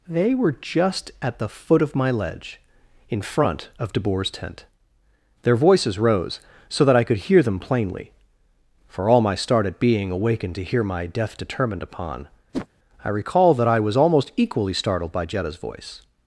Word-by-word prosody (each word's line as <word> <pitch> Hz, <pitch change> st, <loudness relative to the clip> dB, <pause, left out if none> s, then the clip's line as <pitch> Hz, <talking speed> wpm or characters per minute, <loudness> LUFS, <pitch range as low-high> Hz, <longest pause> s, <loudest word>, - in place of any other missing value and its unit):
They 175 Hz, +8 st, +1 dB
were 250 Hz, -10 st, +2 dB
just 175 Hz, +8 st, -2 dB
at 125 Hz, -5 st, -4 dB
the 110 Hz, -, -5 dB
foot 160 Hz, +8 st, +2 dB
of 150 Hz, -1 st, -1 dB
my 130 Hz, -1 st, +1 dB
ledge, 110 Hz, -6 st, -6 dB, 0.5 s
in -, -, -4 dB
front -, -, -2 dB
of -, -, -6 dB
De -, -, -1 dB
Boer's 95 Hz, -1 st, -2 dB
tent. -, -, -12 dB, 0.8 s
Their 120 Hz, 0 st, +4 dB
voices 125 Hz, -, +4 dB
rose 110 Hz, -7 st, +1 dB, 0.3 s
so 150 Hz, -, +3 dB
that 135 Hz, -2 st, +6 dB
I 120 Hz, -, +6 dB
could 120 Hz, -1 st, 0 dB
hear 185 Hz, -, +5 dB
them 95 Hz, -1 st, -3 dB
plainly. 110 Hz, -4 st, -4 dB, 0.8 s
For 95 Hz, +5 st, -4 dB
all 125 Hz, 0 st, +7 dB
my 100 Hz, -3 st, +1 dB
start 110 Hz, +1 st, +1 dB
at 90 Hz, -, -6 dB
being 110 Hz, -6 st, +2 dB
awakened 105 Hz, 0 st, -2 dB
to 95 Hz, -, -7 dB
hear 120 Hz, +3 st, -1 dB
my 90 Hz, -3 st, -5 dB
death 110 Hz, +5 st, -5 dB
determined -, -, -4 dB
upon, -, -, -10 dB, 0.8 s
I -, -, -4 dB
recall 165 Hz, -, +4 dB
that 120 Hz, 0 st, +1 dB
I 115 Hz, -1 st, +4 dB
was 105 Hz, +4 st, -1 dB
almost 150 Hz, -2 st, +4 dB
equally 115 Hz, -, -1 dB
startled 85 Hz, -2 st, -2 dB
by 90 Hz, -1 st, -4 dB
Jetta's 80 Hz, -, -5 dB
voice. -, -, -13 dB
115 Hz, 180 wpm, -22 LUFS, 100-145 Hz, 0.8 s, all